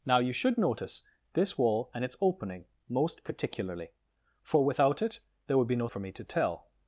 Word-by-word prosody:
Now, 125 -1 +6
you 125 0 +1
should 255 - +2
notice 225 - +2 0.3
this 180 +3 +2
wall 115 -2 +2
and 120 - -4
its 125 0 -3
opening 100 - -1 0.2
most - - 0
particularly, 85 -3 -5 0.5
for 150 -3 +3
without 140 +2 +3
it 225 +1 -1 0.3
there 135 - +3
would 125 -3 +4
be 125 0 +1
no 120 -1 0
for 100 - -7
me 95 -1 -7
to - - -10
tell. - - -1
125 Hz, 190 wpm, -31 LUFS, 115-160 Hz, 0.5 s, Now